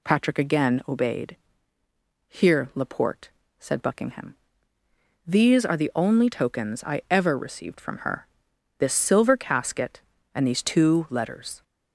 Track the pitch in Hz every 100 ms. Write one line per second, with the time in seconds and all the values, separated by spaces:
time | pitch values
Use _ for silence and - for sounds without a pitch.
0 | - 147 - 143 143 151 131 127 - 127
1 | 123 101 104 - _ _ _ _ _ _
2 | _ _ _ - 180 151 131 - 131 -
3 | 120 - - _ _ _ - 143 131 -
4 | 127 - - - _ _ _ _ _ _
5 | _ _ 165 196 233 254 220 165 151 -
6 | 190 226 240 - 123 - 107 113 - 143
7 | _ 185 180 135 - - 87 - - -
8 | - - - _ _ _ _ _ 135 -
9 | - 202 226 262 - 131 - - 123 -
10 | _ _ _ 127 131 123 - 170 160 165
11 | 156 123 113 - - - _ _ _